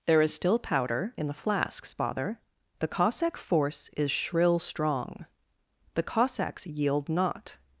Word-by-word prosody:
"There 160 -1 +7
is 155 0 +3
still 195 +6 +3
powder 135 - -1
in 150 - -2
the 145 - -3
flasks, 205 +8 -2
father; - - -3 0.4
the - - 0
Cossack 335 0 +1
force 150 -4 0
is 145 -1 +1
shrill 170 +2 +3
strong: 150 -6 -3 0.7
the 165 - +1
Cossacks 235 -1 0
yield 145 -2 -1
not!" 180 +3 -1
160 Hz, 140 wpm, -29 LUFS, 145-185 Hz, 0.7 s, There